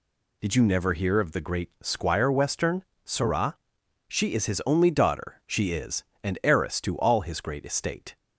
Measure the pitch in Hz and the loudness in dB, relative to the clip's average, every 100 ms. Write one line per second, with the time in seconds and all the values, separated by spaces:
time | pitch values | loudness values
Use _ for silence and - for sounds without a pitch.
0 | _ _ _ _ 104 123 113 92 92 80 | _ _ _ _ 0 4 4 4 2 0
1 | 90 104 87 90 78 90 87 _ - - | 2 2 0 -4 -4 -4 -4 _ -8 -2
2 | 87 90 131 135 139 - 165 180 _ _ | 0 2 2 2 0 0 0 -2 _ _
3 | - - 120 78 120 - _ _ _ _ | -10 -4 -2 0 -2 -6 _ _ _ _
4 | _ - 214 107 110 92 - 156 175 143 | _ -4 -2 -2 -2 -4 0 4 4 4
5 | 95 71 - - - - 98 82 57 - | 2 2 -8 -18 -4 0 0 -2 -4 -10
6 | _ _ 104 92 143 131 64 - - 87 | _ _ -6 -2 2 2 0 -4 -4 0
7 | 107 - 80 80 - 73 - - 85 62 | 2 2 0 -8 -8 -10 -8 -6 -6 -8
8 | - - _ | -16 -20 _